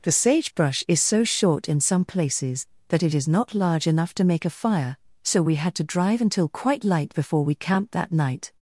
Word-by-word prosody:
The 165 - 0
sagebrush 185 - +2
is 170 -3 +3
so 215 +8 +4
short 195 -10 +1
in 150 -1 +1
some 180 +6 +3
places 135 -7 -3 0.2
that 170 0 +1
it 160 -2 +1
is 145 -1 -1
not 215 +9 +1
large 175 -7 0
enough 165 +2 0
to 195 - 0
make 175 -3 +1
a - - +1
fire, 155 - -2 0.2
so 195 -5 +2
we 160 0 +1
had 160 +3 -3
to 170 - -2
drive 180 +8 0
until 200 -6 +1
quite 275 - -2
light 175 -8 0
before 155 -1 -1
we 150 - +1
camped 190 +8 -2
that 180 - -4
night. 145 -5 -2
170 Hz, 215 wpm, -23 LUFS, 150-195 Hz, 0.2 s, so